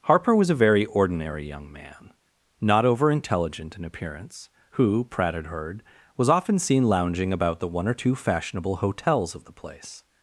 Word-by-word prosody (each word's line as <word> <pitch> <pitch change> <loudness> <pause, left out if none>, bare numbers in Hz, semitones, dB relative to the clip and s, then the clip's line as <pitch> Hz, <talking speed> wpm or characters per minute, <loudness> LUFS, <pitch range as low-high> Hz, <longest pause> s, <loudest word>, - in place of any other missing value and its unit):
Harper 180 +6 +5
was 200 -4 +4
a 175 - +3
very 105 -4 +4
ordinary 80 -7 -2
young 75 0 -14
man, 75 0 -20 0.5
not 105 +2 +3
over 125 +5 +3
intelligent 85 - -3
in 85 - -11
appearance, 80 - -13 0.2
who, 120 -2 +1
Pratt 90 -8 -3
had 80 -2 -9
heard, 80 +6 -10 0.3
was 130 -1 +1
often 185 +5 +3
seen 135 -8 +2
lounging 95 -2 0
about 85 -2 -2
the 90 - -5
one 85 +3 -5
or 120 - +1
two 125 +1 -1
fashionable 95 -6 -4
hotels 100 +3 -1
of - - -16
the - - -24
place. - - -17
100 Hz, 175 wpm, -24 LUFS, 85-125 Hz, 0.5 s, Harper